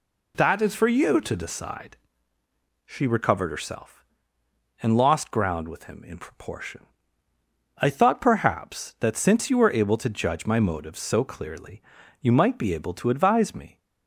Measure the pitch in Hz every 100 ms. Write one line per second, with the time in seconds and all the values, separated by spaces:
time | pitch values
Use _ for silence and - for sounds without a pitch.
0 | _ _ _ - 151 202 214 - 226 240
1 | 320 311 - 92 85 - 82 - - -
2 | _ _ _ _ _ _ _ _ _ -
3 | 139 113 - 98 87 76 - - - _
4 | _ _ _ _ _ _ _ _ 117 113
5 | 131 156 - 117 95 85 80 80 - 73
6 | 78 87 - _ - 80 - - _ _
7 | _ _ _ _ _ _ _ _ 143 -
8 | 233 - 247 208 131 80 - - - _
9 | 113 - - 233 - 247 220 117 101 113
10 | 120 101 87 82 - 113 101 78 78 -
11 | - 104 131 - 78 80 - 95 _ -
12 | - _ 123 123 214 247 110 80 76 -
13 | 120 131 190 226 214 - 73 _ _ _